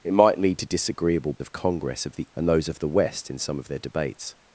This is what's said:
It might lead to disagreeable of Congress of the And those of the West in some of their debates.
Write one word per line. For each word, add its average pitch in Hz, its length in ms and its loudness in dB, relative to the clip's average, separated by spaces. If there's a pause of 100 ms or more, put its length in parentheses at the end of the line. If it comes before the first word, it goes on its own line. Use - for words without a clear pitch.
It 87 100 -2
might 104 260 6
lead 92 200 2
to - 60 -6
disagreeable 85 760 0
of - 120 -10
Congress 73 540 -2
of 69 100 -10
the 80 180 -6
And 85 140 0
those 82 200 4
of 80 100 -8
the 80 100 -2
West 87 420 0
in 69 80 -8
some 73 200 -4
of 69 100 -10
their 69 100 -6
debates. - 560 -6 (200)